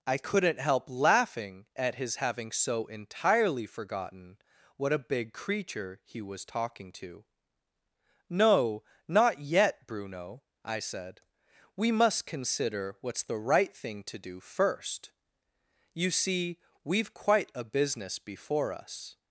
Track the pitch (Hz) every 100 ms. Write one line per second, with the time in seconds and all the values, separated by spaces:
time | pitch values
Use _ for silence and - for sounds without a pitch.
0 | - 135 - 202 180 139 143 131 - 127
1 | 151 220 247 - 101 95 101 - 127 -
2 | 123 - 131 117 113 - - 117 107 110
3 | 104 - 170 226 214 131 101 - 101 101
4 | 92 92 90 98 _ _ _ - 139 147
5 | - 127 113 - - 208 185 110 95 95
6 | _ 117 101 98 - 120 117 - 92 -
7 | 90 87 _ _ _ _ _ _ _ _
8 | _ _ _ 175 220 180 117 107 _ _
9 | - 185 240 160 143 170 208 - - 107
10 | 98 92 87 127 _ _ - 110 - 98
11 | 92 98 _ _ _ _ _ - 226 220
12 | 226 - - 147 123 - 123 104 98 -
13 | 127 - - 113 110 160 202 - 117 104
14 | - 104 92 92 - - 196 - - -
15 | - _ _ _ _ _ _ _ _ 165
16 | 180 - - 185 175 170 _ _ 143 202
17 | 214 - - 208 - 127 113 139 143 131
18 | 95 - - 95 - 147 123 87 - -
19 | - - _